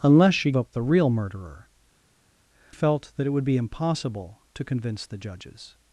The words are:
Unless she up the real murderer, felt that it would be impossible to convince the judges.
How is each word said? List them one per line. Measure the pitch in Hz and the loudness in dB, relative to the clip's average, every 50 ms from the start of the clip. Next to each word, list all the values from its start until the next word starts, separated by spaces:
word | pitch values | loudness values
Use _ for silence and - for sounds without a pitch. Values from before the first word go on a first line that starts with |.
| - | 6
Unless | 143 143 156 185 196 175 | 8 8 8 8 6 4
she | - - 147 131 | 2 -2 0 0
up | 131 117 _ | 0 -4 _
the | _ 123 | _ -6
real | 117 131 160 185 165 131 | 0 2 2 4 4 2
murderer, | 117 113 104 98 98 95 92 82 73 90 - _ _ _ _ _ _ _ _ _ _ _ _ _ _ _ _ _ _ _ _ _ | 2 0 -2 -6 -10 -12 -16 -16 -18 -20 -20 _ _ _ _ _ _ _ _ _ _ _ _ _ _ _ _ _ _ _ _ _
felt | - - 160 151 151 143 - - _ | -6 -2 0 0 0 0 -4 -10 _
that | - 139 | -4 -2
it | 139 | 0
would | 143 143 135 | 0 0 2
be | 135 131 | 2 2
impossible | 123 117 110 - - 160 165 160 - - 131 107 104 92 87 104 _ _ _ _ | 2 0 -2 -4 -4 -2 -2 -2 -2 -4 -8 -8 -8 -12 -14 -18 _ _ _ _
to | - 135 | -12 -6
convince | - 131 123 110 120 110 104 - | -4 -4 -4 -4 -6 -8 -8 -10
the | _ 113 98 | _ -14 -12
judges. | 101 104 92 92 - - - - - - _ _ _ _ | -12 -14 -14 -14 -18 -20 -20 -20 -20 -20 _ _ _ _